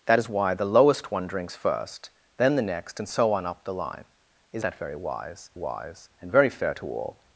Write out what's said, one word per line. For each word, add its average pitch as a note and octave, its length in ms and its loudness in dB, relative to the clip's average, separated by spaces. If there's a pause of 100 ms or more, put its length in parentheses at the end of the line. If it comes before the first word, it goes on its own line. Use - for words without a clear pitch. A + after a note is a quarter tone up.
That A#2 140 6
is A2+ 100 -2
why G2+ 240 0
the G2 120 -2
lowest B2+ 460 6
one F#2 160 -2
drinks F2+ 280 -6
first, - 540 -4 (280)
then C3+ 180 4
the C3+ 60 2
next, F2+ 380 -6
and G#2+ 80 -6
so A2+ 260 2
on F#2 120 0
up F2 180 -6
the F#2+ 100 -6
line. F2+ 320 -6 (460)
Is A2 140 -4
that F2+ 160 -4
very D2+ 180 -8
wise D2 580 -8
wise, D2 560 -10 (120)
and F2+ 100 -12
very C3 180 6
fair D#2+ 260 -4
to - 120 -10
all? A#1 320 -6 (180)